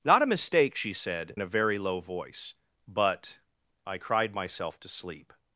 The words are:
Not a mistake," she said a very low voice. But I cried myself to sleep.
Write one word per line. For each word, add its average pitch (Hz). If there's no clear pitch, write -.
Not 190
a 285
mistake," 170
she 104
said 85
a 98
very 107
low 95
voice. 87
But 98
I 95
cried 110
myself 92
to 95
sleep. 78